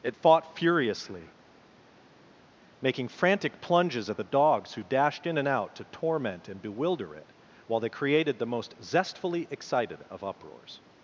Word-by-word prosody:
It - - -3
fought 160 0 +5
furiously, 120 - 0 1.5
making 130 -1 -1
frantic 195 +3 +1
plunges 175 - +2
at 105 - -5
the - - -5
dogs 145 +2 +3
who 110 - -9
dashed 145 +6 +1
in 165 -3 -1
and 140 0 +1
out 135 -2 -1
to - - -12
torment 130 - -3
and 95 -1 -13
bewilder 125 - -3
it 75 - -19 0.3
while 115 0 0
they 115 0 -3
created 145 +2 +2
the - - -2
most 120 -2 -6
zestfully 175 -1 -1
excited - - -3
of - - -13
uproars. - - -12
140 Hz, 150 wpm, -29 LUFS, 115-165 Hz, 1.5 s, fought